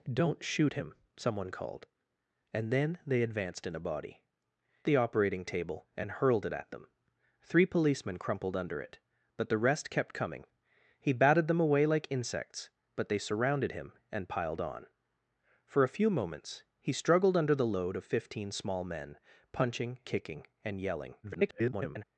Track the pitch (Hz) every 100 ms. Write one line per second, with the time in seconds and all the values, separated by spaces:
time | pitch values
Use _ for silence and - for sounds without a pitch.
0 | - 117 - - - - 151 - 78 -
1 | _ - 123 104 92 - - - - _
2 | _ _ _ _ _ 113 110 127 151 175
3 | 143 127 113 107 90 - 92 82 85 76
4 | - - _ _ _ _ _ _ - 139
5 | 120 110 101 92 87 90 85 78 _ -
6 | 104 - 135 113 90 73 - - - _
7 | _ _ _ _ _ 165 185 175 151 135
8 | 104 90 - 101 95 92 87 76 64 -
9 | _ _ _ - 110 110 120 151 - -
10 | - - 98 65 - _ _ _ _ _
11 | - 120 135 160 160 170 160 143 151 156
12 | - 131 117 78 - - - _ _ -
13 | 110 104 - 107 123 143 107 95 71 _
14 | _ 107 90 95 82 85 82 60 - _
15 | _ _ _ _ _ _ _ 143 131 -
16 | 214 165 90 76 - - _ _ - 127
17 | - 175 190 180 151 139 120 95 90 98
18 | - 117 - 113 101 - 104 92 92 82
19 | 71 73 _ - _ - 127 - 120 127
20 | - 101 - 78 - _ - 98 95 80
21 | 65 - 107 82 - - 117 101 85 71
22 | -